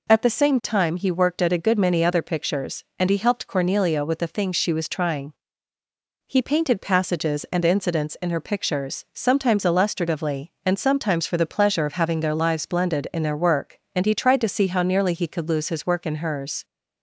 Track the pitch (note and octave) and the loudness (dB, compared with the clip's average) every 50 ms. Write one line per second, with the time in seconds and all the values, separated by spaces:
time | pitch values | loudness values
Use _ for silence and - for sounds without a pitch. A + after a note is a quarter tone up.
0 | _ - A3 A3 - A#3+ - - C#4+ D4 C#4 A#3+ - - - G3+ F3+ D#3+ E3 F3 | _ 4 2 4 4 0 2 2 2 2 2 0 -2 -2 0 0 0 0 0 -2
1 | F#3 F#3+ E3+ F3 F3+ F3+ - - F3+ E3+ F3+ E3 - A3 A3+ G#3 F#3+ F3+ F3+ E3 | -2 -2 0 2 0 0 2 0 0 0 0 2 2 0 2 2 2 2 2 2
2 | E3 F3 F3+ E3+ D#3 - F3 D3+ - - - C#3+ C3+ D#3+ - - _ _ _ _ | 2 2 0 0 -2 -2 -6 -4 -4 -4 -4 -4 -4 -6 -10 -12 _ _ _ _
3 | F#3 F#3 G3 F#3+ G3 A#3+ B3 _ - - - F#3 F3+ F3+ F#3+ G#3 G3 F3 D#3 D3 | 0 0 0 2 2 0 0 _ -6 -4 -2 0 2 2 2 2 2 2 0 0
4 | D3 D#3 D#3+ - E3+ D#3+ _ - G3+ F#3 F3 - - F3 D#3+ D#3+ D#3+ - - - | 0 -2 -2 -2 -4 -4 _ -4 -4 -2 -2 -2 -2 0 -2 -2 -2 -4 -4 -2
5 | F3+ E3+ D#3 C#3+ C#3 D3 - _ _ _ _ _ _ _ _ _ _ _ _ _ | -2 -2 -2 -4 -6 -10 -14 _ _ _ _ _ _ _ _ _ _ _ _ _
6 | _ _ _ _ _ _ - C4 B3 - C#4+ D#4+ E4 - A#3+ F#3 - - G3 F3+ | _ _ _ _ _ _ 0 0 0 2 -2 0 2 0 0 -2 0 0 0 0
7 | - - F3 D#3+ - D#3 D3 D3+ - - - F3 E3+ E3 F#3 G3+ - F#3+ E3 D#3+ | 2 0 -4 -2 0 -2 -2 -2 -4 -4 -2 2 2 2 2 2 0 0 0 0
8 | D3 D3+ - - - F3 E3+ E3 - - G#3 G3 - - D#3 C#3+ C#3 C3+ - - | -2 -4 -6 -6 -4 -2 -2 -4 -2 -4 -4 -4 -2 -2 -2 -2 -4 -6 -8 -12
9 | - _ _ - - B3+ C4+ C#4 - B3+ G#3+ G3+ - F3+ E3+ F3+ G3 G#3+ - - | -12 _ _ -2 0 2 2 2 2 2 2 2 2 2 2 2 2 0 0 -2
10 | F3 D#3+ D#3+ D3 D#3+ D3+ C#3+ C3+ C#3+ - _ _ _ F#3 F#3+ - - C4 C#4 C#4 | -2 -2 0 -2 -2 -4 -2 -4 -6 -10 _ _ _ -2 0 2 2 0 0 2
11 | - A3 F3 E3 - - - E3 E3 - - - G#3 G#3 - - D3+ D3 - F3 | 2 0 0 0 0 -2 0 0 0 0 2 2 2 2 2 0 -2 -2 0 -2
12 | E3+ D#3+ E3 D#3+ D#3 D#3 D#3 D#3+ D#3+ E3 E3 D#3+ - _ - F3 F#3 F3+ E3+ C#3+ | 0 0 0 0 0 0 0 0 0 0 0 -2 -4 _ -2 0 0 0 0 -2
13 | C#3 - - D#3+ D#3 D#3 D3 D3 E3+ F3 D#3+ C#3 - _ - _ _ _ _ F#3 | -4 -4 -4 -2 -2 -2 0 0 2 2 2 2 -2 _ -20 _ _ _ _ 0
14 | F#3 G#3+ G#3+ - - B3+ C4+ B3+ A#3+ G#3 - - G3 F3+ F3+ F#3 F3+ F3+ F#3 G3 | 0 0 0 2 2 2 2 2 0 -2 0 0 0 0 2 0 0 2 2 2
15 | G3 F#3 E3+ E3 F3 D#3 - F3+ D#3 D#3+ D#3+ D#3 D3+ - E3+ D3+ - F3+ F3 F3 | 2 0 0 -2 -4 -4 -4 -6 -2 0 -2 -2 0 -2 -6 -4 -2 -2 -2 -2
16 | - D#3 D3+ D3 E3+ D#3+ D3+ C#3 C#3 C#3+ - - - _ _ _ _ _ _ _ | -2 -6 -4 -4 -4 -4 -4 -4 -6 -8 -10 -12 -12 _ _ _ _ _ _ _